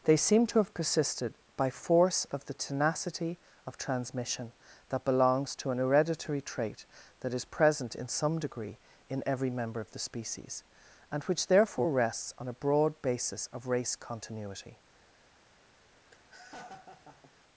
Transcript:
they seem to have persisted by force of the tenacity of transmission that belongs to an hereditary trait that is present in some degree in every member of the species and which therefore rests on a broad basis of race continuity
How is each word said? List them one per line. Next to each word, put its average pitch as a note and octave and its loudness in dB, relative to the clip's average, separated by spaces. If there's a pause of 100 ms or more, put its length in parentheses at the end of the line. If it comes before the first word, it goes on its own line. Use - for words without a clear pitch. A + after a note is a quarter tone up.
they D#3 6
seem A3 4
to - 2
have G#3 2
persisted - 0 (200)
by C3+ 2
force F3 4
of C#3 -6
the C#3 -8
tenacity D#3+ -2 (280)
of C3 -12
transmission B2 -6 (360)
that C3 -2
belongs C3 4
to - -4
an B2 -2
hereditary C#3+ 2
trait - -6 (340)
that B2 -4
is B2 -4
present D3 2
in B2+ -8
some D#3+ -2
degree A#2 -6 (300)
in C3 -4
every C3 0
member A#2 -4
of G#2+ -10
the - -12
species - -10 (480)
and D3 -6
which - -2
therefore F#3 4
rests A#2+ 0
on B2+ -8
a B2 -6
broad D3+ 2
basis B2 -4
of B2 -10
race B2 -2
continuity G#2+ -10 (2750)